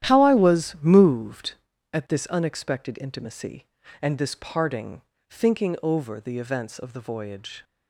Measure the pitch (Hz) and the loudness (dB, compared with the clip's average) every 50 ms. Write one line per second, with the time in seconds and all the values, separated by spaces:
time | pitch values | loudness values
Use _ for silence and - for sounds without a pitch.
0 | - - 262 269 277 285 277 226 190 175 170 170 160 - - 160 143 160 185 196 | 2 4 6 6 6 6 6 6 6 4 4 2 -2 -8 -12 -2 4 8 8 10
1 | 196 165 131 113 110 104 113 - - - - _ _ _ _ _ _ _ - 160 | 8 8 6 0 -6 -12 -14 -14 -14 -14 -14 _ _ _ _ _ _ _ -8 -8
2 | - - 160 143 - - - 175 165 156 - - - - 139 127 _ - 113 - | -4 -4 -4 -4 -4 -4 -4 -4 -4 -4 -6 -8 -6 -6 -6 -6 _ -12 -12 -10
3 | 135 135 - 127 117 113 - - - - - - _ _ _ _ _ - - - | -12 -12 -12 -12 -14 -14 -14 -12 -12 -12 -12 -14 _ _ _ _ _ -20 -14 -6
4 | - 147 147 131 147 131 - _ - - - 165 160 151 127 113 110 107 92 - | -4 -4 -2 -2 -4 -6 -6 _ -16 -8 -4 -4 -2 -2 -4 -8 -10 -12 -16 -18
5 | _ _ _ _ _ _ - - - 233 226 - 214 180 170 - - 160 160 160 | _ _ _ _ _ _ -6 0 0 0 0 0 -2 -4 -4 -4 -2 -2 -2 -2
6 | 139 110 107 113 107 127 123 123 120 123 135 127 117 107 - - - 123 117 131 | -4 -6 -12 -10 -10 -10 -10 -10 -6 -6 -6 -6 -6 -10 -12 -16 -16 -14 -14 -14
7 | 113 - 113 110 107 104 101 98 - - - - _ _ _ _ _ | -10 -10 -10 -10 -10 -12 -12 -14 -16 -18 -18 -20 _ _ _ _ _